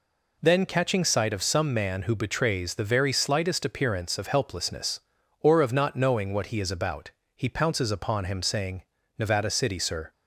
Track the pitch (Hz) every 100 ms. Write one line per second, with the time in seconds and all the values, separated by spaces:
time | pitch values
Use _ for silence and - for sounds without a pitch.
0 | _ _ _ _ 156 180 190 175 180 190
1 | 165 123 110 101 - 151 156 117 98 95
2 | 92 110 107 - 123 95 87 - 104 123
3 | 139 127 - 143 170 160 135 - 131 95
4 | 87 - 98 143 131 87 - 65 - -
5 | _ _ _ _ 147 165 131 135 143 123
6 | 131 117 98 101 95 110 92 90 95 73
7 | - _ _ _ 123 - 160 151 117 101
8 | - 104 92 95 - 110 95 92 _ _
9 | _ - 104 104 104 - 101 90 - 82
10 | 80 _